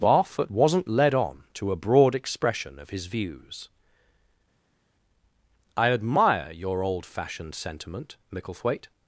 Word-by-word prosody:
Barfoot -, -, +3 dB
wasn't 155 Hz, -, +3 dB
led 140 Hz, +5 st, +4 dB
on 70 Hz, -, -1 dB
to 100 Hz, -1 st, -4 dB
a -, -, 0 dB
broad 130 Hz, -, +5 dB
expression 70 Hz, -, -3 dB
of 70 Hz, -, -18 dB
his 95 Hz, -3 st, -7 dB
views. 100 Hz, -3 st, -8 dB, 2.1 s
"I 120 Hz, +1 st, +4 dB
admire 110 Hz, -, +3 dB
your 95 Hz, +3 st, -4 dB
old 95 Hz, -2 st, -3 dB
fashioned 80 Hz, -2 st, -9 dB
sentiment, -, -, -10 dB, 0.2 s
Micklethwaite. -, -, -5 dB
100 Hz, 120 wpm, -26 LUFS, 85-125 Hz, 2.1 s, broad